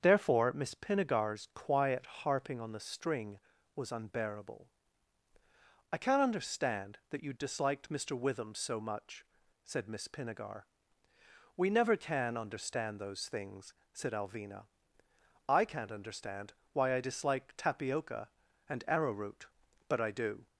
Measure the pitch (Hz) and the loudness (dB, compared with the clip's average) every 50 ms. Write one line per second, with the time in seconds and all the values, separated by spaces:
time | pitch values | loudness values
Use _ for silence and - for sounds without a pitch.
0 | - 175 202 208 - - 131 117 117 123 120 139 135 - - _ - - 202 196 | 10 10 8 8 8 6 6 6 6 4 2 0 -4 -4 -6 _ -2 0 0 0
1 | 180 135 131 110 107 107 107 107 - _ _ - - - 143 139 139 135 127 127 | 2 4 2 2 2 2 -2 -4 -8 _ _ -12 -2 2 4 4 4 4 2 0
2 | - - - - - 147 139 131 - - 135 120 113 113 110 107 - - - - | -4 -12 -16 -4 0 0 0 0 0 -4 -6 -6 -6 -6 -8 -8 -8 -10 -10 -6
3 | - 165 156 123 107 104 101 101 _ _ _ _ _ _ _ - 127 - 123 113 | -2 -2 -2 -2 -2 -6 -10 -12 _ _ _ _ _ _ _ -8 -6 -4 -6 -6
4 | 110 101 - 120 110 107 104 104 101 - - - - _ _ _ _ _ _ _ | -6 -4 -2 -2 -2 -2 -4 -6 -10 -12 -14 -14 -18 _ _ _ _ _ _ _
5 | _ _ _ _ _ _ _ - _ _ _ _ - - _ _ _ _ - 170 | _ _ _ _ _ _ _ -20 _ _ _ _ -20 -20 _ _ _ _ -6 -2
6 | - 254 269 277 277 254 220 175 - - - - 147 127 110 101 98 101 104 - | 2 4 6 6 6 4 2 0 -4 -6 -2 0 0 2 2 0 -4 -8 -12 -18
7 | _ _ - 139 - 143 135 - 143 135 - - 143 139 143 143 - - 156 139 | _ _ -8 -6 -6 -6 -4 -4 -6 -6 -2 0 2 0 0 0 -4 -6 -6 -6
8 | - - 143 120 123 139 120 117 113 107 104 - - - 120 110 107 110 104 107 | -4 -4 -4 0 0 0 0 0 -6 -8 -6 -8 -4 -2 -2 -2 -2 -4 -4 -6
9 | _ - - - - _ _ _ _ _ _ _ _ - - 143 101 110 110 101 | _ -12 -18 -18 -18 _ _ _ _ _ _ _ _ -6 -6 -6 -4 -4 -8 -8
10 | - - - - 131 117 107 - 107 104 104 101 - _ _ _ _ _ _ _ | -8 -10 -8 -8 -6 -6 -6 -8 -8 -10 -10 -12 -14 _ _ _ _ _ _ _
11 | _ _ _ _ - - - - - - _ - 180 190 208 233 233 220 220 - | _ _ _ _ -20 -20 -20 -20 -20 -14 _ 0 2 4 6 4 6 6 4 2
12 | - - 160 139 123 117 117 120 110 104 113 104 - - - 127 113 110 107 101 | 2 0 2 2 2 2 0 -2 -4 -4 -6 -6 -6 -4 -2 -2 -2 -2 -4 -4
13 | 101 101 98 - - - - 107 98 98 98 98 95 - _ _ _ _ _ - | -6 -6 -6 -6 -8 -4 -4 -4 -4 -6 -10 -12 -14 -16 _ _ _ _ _ -6
14 | - 127 110 104 101 98 104 110 104 101 98 98 101 _ _ _ _ _ _ - | -4 -2 -2 -2 -4 -4 -6 -10 -10 -8 -10 -12 -14 _ _ _ _ _ _ -20
15 | _ _ _ _ _ _ _ _ _ - 139 170 - - - 151 110 101 110 101 | _ _ _ _ _ _ _ _ _ 4 4 4 4 2 -2 -6 -6 -6 -8 -8
16 | 101 110 101 - - 107 98 98 104 - - _ _ _ _ 139 131 131 127 127 | -8 -10 -10 -8 -8 -8 -8 -8 -10 -12 -16 _ _ _ _ 2 4 4 4 2
17 | 131 131 123 - - 143 139 131 - - - - - 160 139 - 143 131 135 156 | 0 -2 -6 -2 0 0 0 0 -2 -10 -14 -2 0 0 0 0 -2 0 0 -2
18 | 151 - 117 110 107 - _ _ _ _ _ _ _ - 135 120 - - - 160 | -2 -4 -8 -8 -8 -12 _ _ _ _ _ _ _ -8 -6 -6 0 0 2 2
19 | 156 131 104 101 104 101 - _ - - _ _ _ _ _ _ _ _ - 117 | 2 0 0 -2 -6 -8 -8 _ -20 -20 _ _ _ _ _ _ _ _ 2 2
20 | 113 107 107 127 120 104 104 - 110 _ _ | 2 0 0 0 0 0 0 -4 -12 _ _